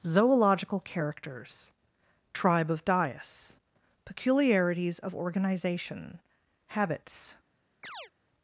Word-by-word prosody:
Zoological 200 0 +4
characters. 150 -8 -8 0.6
Tribe 170 -3 +2
of 160 -1 -3
Dais. 185 -1 -2 0.5
Peculiarities 180 -10 +1
of 190 +1 -9
organization. 180 -1 -4 0.5
Habits. 210 -2 -5
185 Hz, 65 wpm, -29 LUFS, 170-200 Hz, 0.6 s, Zoological